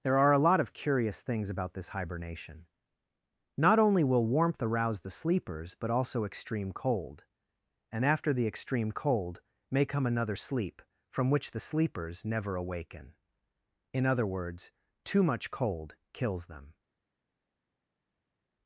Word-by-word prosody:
There 135 0 +3
are 140 +1 +7
a 140 - +6
lot 170 +5 +6
of 145 - -1
curious 125 -8 0
things 110 -5 -3
about 90 -2 -5
this 95 -2 -5
hibernation. 85 -3 -8 0.9
Not 175 +10 +6
only 205 -6 +6
will 125 -4 +4
warmth 160 +8 +2
arouse 115 -3 0
the 95 - -9
sleepers 90 - -2
but 115 - -4
also 125 -2 +1
extreme 100 -1 -4
cold, 120 -10 -3 0.7
and 115 +2 -2
after 150 +1 +3
the 120 -3 +1
extreme 110 0 -2
cold 105 - -1 0.3
may 135 +2 +3
come 140 -2 -1
another 115 -3 0
sleep 110 -2 -3 0.3
from 130 0 0
which 145 -1 +1
the 115 - -5
sleepers 100 - -1
never 110 -3 -2
awaken; 90 -2 -8 0.8
in 130 0 0
other 130 -4 +3
words, 90 -2 -6 0.3
too 200 0 +4
much 170 - 0
cold 85 - -4 0.2
kills 90 -1 -3
them. 75 -2 -18
115 Hz, 140 wpm, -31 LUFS, 90-135 Hz, 0.9 s, are